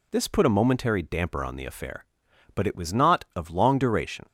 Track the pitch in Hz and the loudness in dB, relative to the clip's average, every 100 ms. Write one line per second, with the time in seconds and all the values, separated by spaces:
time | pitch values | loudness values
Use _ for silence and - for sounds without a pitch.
0 | _ 214 - - 160 101 120 127 120 104 | _ -4 0 2 4 4 4 2 0 -2
1 | 78 82 90 71 65 65 65 - 69 - | -2 -4 -4 -4 -6 -8 -12 -10 -12 -12
2 | _ _ _ _ _ - 101 - 82 104 | _ _ _ _ _ -2 -2 -2 -4 2
3 | 151 175 - - 80 85 120 135 127 101 | 4 2 -2 -10 -6 2 2 4 2 0
4 | 67 - - | -2 -12 -16